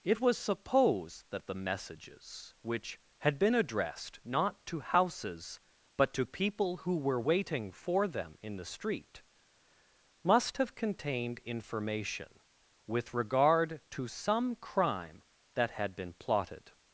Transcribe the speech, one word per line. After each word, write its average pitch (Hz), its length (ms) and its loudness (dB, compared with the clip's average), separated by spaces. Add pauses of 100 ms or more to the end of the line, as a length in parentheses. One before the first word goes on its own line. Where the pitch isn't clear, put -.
It 208 160 2
was 247 180 4
supposed 185 920 2
that 98 180 -6
the 95 60 -4
messages, 92 1080 -6
which - 380 -4 (200)
had 147 180 2
been 202 160 4
addressed, 113 720 -2
not 143 420 -2
to 165 120 -6
houses, 127 800 0 (360)
but 135 200 4
to 131 100 2
people 190 520 -2
who 180 200 0
were 135 240 0
waiting 135 500 0
for 190 380 0
them 90 340 -6
in 107 140 -6
the 90 80 -6
street, - 580 -8 (1000)
must 214 340 4
have 254 160 -2
contained 127 680 -2
information 107 1000 -4 (460)
with 117 280 -2
regard 147 760 4
to 127 180 -6
some 233 480 -2
crime 92 680 0 (320)
that 117 180 2
had 101 240 -4
been 90 180 -6
plotted. - 580 -2 (220)